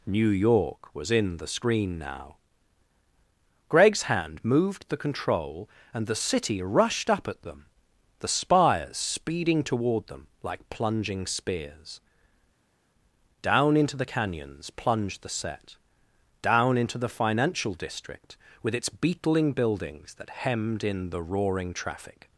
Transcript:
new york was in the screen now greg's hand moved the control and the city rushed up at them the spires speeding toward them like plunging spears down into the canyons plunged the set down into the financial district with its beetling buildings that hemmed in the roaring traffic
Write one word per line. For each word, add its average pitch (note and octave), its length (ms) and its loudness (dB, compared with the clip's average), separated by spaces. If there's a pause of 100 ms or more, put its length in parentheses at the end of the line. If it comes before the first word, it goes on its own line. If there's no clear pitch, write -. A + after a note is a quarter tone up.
new G#2+ 220 2
york G2 640 2
was D2+ 160 -4
in G2+ 260 2
the D#2 80 -10
screen G#2 540 -2
now C#2 380 -12 (1300)
greg's G3+ 340 6
hand D#2+ 380 -2
moved E3+ 460 2
the - 100 -4
control E2+ 720 -2 (240)
and A2 140 -2
the A2+ 80 -2
city - 440 -2
rushed B2+ 480 0
up G3+ 200 0
at G2+ 160 -10
them C#2+ 240 -14 (520)
the - 80 -6
spires C#3 720 4
speeding E3 680 -2
toward A#2+ 440 0
them C#2 200 -16 (140)
like F2+ 300 -10
plunging G#2 560 -2
spears D#2 760 -8 (1400)
down C3+ 320 6
into D3 200 4
the C3 100 -2
canyons D#2 680 -6
plunged A2 520 -2
the - 60 -12
set - 460 -10 (680)
down A#2 360 4
into A#2+ 200 0
the A#2+ 120 -2
financial A2+ 640 0
district - 640 -12 (260)
with A2+ 100 -2
its A#2+ 160 -6
beetling D#3+ 640 0
buildings F2 680 -2
that - 100 -14
hemmed A2 560 -2
in F#2+ 240 -2
the F2 120 -4
roaring F#2 520 -2
traffic - 540 -10 (100)